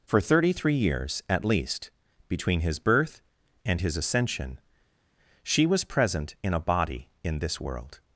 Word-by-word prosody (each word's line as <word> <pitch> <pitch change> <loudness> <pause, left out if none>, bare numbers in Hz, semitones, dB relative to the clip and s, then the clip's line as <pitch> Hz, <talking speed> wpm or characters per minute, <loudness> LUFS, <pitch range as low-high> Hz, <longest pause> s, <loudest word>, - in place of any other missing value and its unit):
For 110 - +4
thirty 165 - +5
three 155 -4 +1
years, 75 - -1
at - - +1
least, - - -1 0.4
between 90 -3 -1
His 80 -2 -2
birth 130 - +3 0.4
and 90 -1 0
His 90 -3 -1
ascension, 80 - -1 0.8
She 155 +1 +4
was 190 +1 +2
present 90 - 0
in 95 -3 -1
a 85 - 0
body 80 -7 -1
in 80 -3 -3
this - - -3
world. 65 0 -9
85 Hz, 155 wpm, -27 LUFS, 75-125 Hz, 0.8 s, thirty